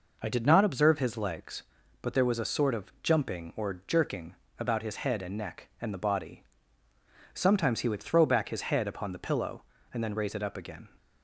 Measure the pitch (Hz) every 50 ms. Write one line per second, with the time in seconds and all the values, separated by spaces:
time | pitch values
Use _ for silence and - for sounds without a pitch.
0 | _ _ _ _ - 110 113 120 113 135 156 190 208 190 135 120 147 156 160 -
1 | 139 120 101 113 107 95 85 80 - - - - - _ _ _ _ _ _ _
2 | - 120 - 135 127 123 117 117 110 - - - 147 139 120 107 95 - _ _
3 | - - 160 156 139 - 95 85 82 82 - - 107 101 92 90 _ - - 165
4 | 151 - - 90 82 82 95 _ _ _ _ - 120 113 113 110 110 110 - -
5 | - 139 120 101 92 90 98 107 107 87 - - - _ _ _ 120 113 104 90
6 | - 104 101 95 82 80 - - _ _ _ _ _ _ _ _ _ _ _ _
7 | _ _ _ - - - _ - - 185 208 190 160 135 117 - - 117 107 98
8 | - - - 170 160 131 131 113 104 - 117 104 - - 151 131 107 101 - -
9 | 107 98 90 90 - - 151 127 98 92 101 - _ _ _ _ _ _ - 120
10 | 113 110 104 107 104 101 - 101 104 101 - 101 87 - 82 82 98 - - -
11 | _ _ _ _